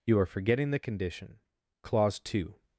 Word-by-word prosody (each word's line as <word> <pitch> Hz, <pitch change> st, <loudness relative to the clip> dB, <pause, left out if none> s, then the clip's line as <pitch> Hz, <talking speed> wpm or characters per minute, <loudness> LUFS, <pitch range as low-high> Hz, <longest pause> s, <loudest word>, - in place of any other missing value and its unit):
You 115 Hz, -2 st, +6 dB
are 95 Hz, -, +5 dB
forgetting 120 Hz, +10 st, +1 dB
the 140 Hz, -, +1 dB
condition 100 Hz, -, -7 dB, 0.4 s
clause 105 Hz, -3 st, +2 dB
two. -, -, -4 dB
105 Hz, 150 wpm, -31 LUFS, 95-120 Hz, 0.4 s, You